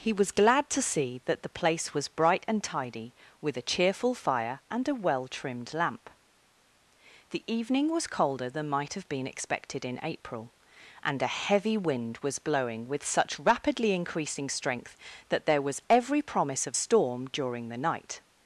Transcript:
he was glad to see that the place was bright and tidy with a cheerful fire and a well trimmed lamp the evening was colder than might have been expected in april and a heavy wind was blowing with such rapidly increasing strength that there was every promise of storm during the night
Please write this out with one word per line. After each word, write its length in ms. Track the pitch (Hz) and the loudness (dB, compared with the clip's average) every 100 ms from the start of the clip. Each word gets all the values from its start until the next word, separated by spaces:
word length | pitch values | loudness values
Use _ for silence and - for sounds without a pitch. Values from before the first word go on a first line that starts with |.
he 120 | 220 | 0
was 180 | 202 196 | 2 2
glad 360 | - 214 262 285 | 6 6 6 2
to 100 | - | -2
see 400 | - 160 131 123 | 0 -2 -2 -4
that 180 | - 160 | -2 -2
the 120 | 160 | -4
place 380 | - 170 165 - | 0 0 0 -2
was 220 | 147 - | -4 -4
bright 280 | - 160 185 - | 2 4 4 0
and 160 | 214 | -2
tidy 500 | - 156 127 113 117 _ - _ | -2 -4 -6 -8 -12 _ -20 _
with 160 | 151 | -4
a 120 | 127 - | -4 -4
cheerful 480 | - 180 196 247 | 2 2 4 0
fire 460 | 247 - 127 113 135 _ | 0 0 0 -2 -6 _
and 160 | 226 262 | -4 -2
a 80 | |
well 320 | 262 180 131 131 | 0 2 0 -2
trimmed 480 | - 143 120 120 | -8 -6 -8 -6
lamp 340 | 156 165 113 - _ _ _ _ _ _ _ _ _ - - _ | -2 -2 -4 -16 _ _ _ _ _ _ _ _ _ -20 -20 _
the 140 | - | -8
evening 420 | - 226 226 262 302 | -4 -4 0 0 2
was 280 | 330 - | 0 -2
colder 340 | - 156 131 127 | 0 0 0 -4
than 180 | 151 151 | -4 -2
might 280 | 143 143 | -2 -2
have 120 | 196 - | -10 -6
been 200 | 139 131 | -6 -6
expected 580 | - - 147 - 139 | -8 -6 -6 -4 -8
in 140 | 127 123 | -6 -6
april 540 | 160 - - 117 117 _ _ - - - | -8 -10 -10 -12 -12 _ _ -20 -20 -6
and 180 | - 139 | -4 -2
a 160 | 123 - | -2 -2
heavy 400 | - 202 214 220 | 2 2 4 0
wind 400 | 170 127 117 117 | 0 0 -4 -4
was 160 | 143 - | -4 -4
blowing 480 | 160 143 123 113 120 | 0 0 0 -4 -6
with 180 | 143 | -6
such 320 | - - - - | 0 0 0 2
rapidly 540 | 151 240 - 254 226 | 2 4 2 2 2
increasing 580 | 185 175 170 147 - 135 | 2 -2 -4 -4 -4 -4
strength 480 | - 147 120 - - - - - | -2 -2 -2 -8 -20 -20 -20 -2
that 180 | - - | 0 4
there 160 | 147 | 2
was 200 | 139 139 _ | 2 -4 _
every 320 | 240 247 294 | 4 6 0
promise 440 | - 202 143 131 143 | 2 0 2 0 -2
of 120 | |
storm 520 | - - 226 135 123 131 | -4 4 4 4 -2 -6
during 420 | - 127 120 117 | -4 -2 -4 -6
the 100 | 120 | -2
night 440 | 160 123 - - _ _ | -2 -2 -8 -16 _ _